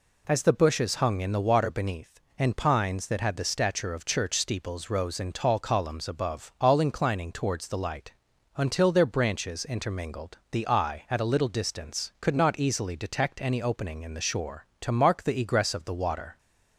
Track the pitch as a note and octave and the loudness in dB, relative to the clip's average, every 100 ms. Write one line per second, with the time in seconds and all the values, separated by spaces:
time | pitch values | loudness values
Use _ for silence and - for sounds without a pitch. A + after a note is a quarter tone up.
0 | _ _ - D3+ - B2 D#3 - A2 - | _ _ -2 4 4 6 4 4 -2 2
1 | B2+ G2 F#2 G#2 G2+ A#2 G#2 F#2+ G2 E2 | 2 2 0 0 4 4 4 -2 -4 -4
2 | - - _ - C3 - D#3 B2+ G2 F#2+ | -12 -20 _ 0 0 2 2 4 2 -2
3 | - G#2 A2+ F#2 - - G#2+ - F#2+ E2 | -2 -2 -2 -2 -4 0 -2 -2 -6 -6
4 | - - G2 - - F#2+ F2+ F2 - G2+ | -2 -2 0 -2 -2 -4 -4 -10 -2 -2
5 | F2+ - F#2 - C3 A2 - G#2+ D#2+ D#2 | -2 -4 -6 0 2 2 2 0 0 -6
6 | - E2 F2+ D#2 - _ B2+ D3 D3+ - | -8 -4 -4 -4 -12 _ 4 6 2 0
7 | C#3 G2+ E2+ - G#2+ F2 - G2 F2+ D2+ | 0 0 -6 -4 -4 -2 -4 -4 -4 -6
8 | - _ _ _ _ - C3+ - F#3 F3 | -14 _ _ _ _ -2 -2 4 4 6
9 | D3 C3+ A#2+ F#2 F#2+ E2 - A2+ A2+ F#2+ | 4 2 0 0 -6 -8 -6 -4 -4 -4
10 | E2 C#2+ E2 - _ A#2 G#2+ A#2 D2+ D2+ | -6 -10 -12 -16 _ -4 2 2 2 -4
11 | - A#2+ A#2 C#3+ C3 A2+ F#2+ - D#2 - | -4 -2 2 2 0 0 -4 -6 -8 -8
12 | - _ - C#3 D#3+ - C#3 - G2 E2 | -8 _ 0 4 2 2 -2 0 -4 -4
13 | G2+ - C#3 - C3 B2 A#2+ A#2 F#2 D#2+ | -6 -2 -2 -2 -2 0 -2 -2 -6 -8
14 | E2 D#2+ - G2 D2+ D2+ _ _ - A#2 | -8 -6 -2 -2 -4 -10 _ _ -2 4
15 | D3 F3+ - B2 A2 A2+ G2+ G2+ - F2+ | 4 4 -2 -2 2 2 2 -4 -6 -2
16 | F2+ D#2+ D2+ - _ _ _ | -2 -2 -8 -16 _ _ _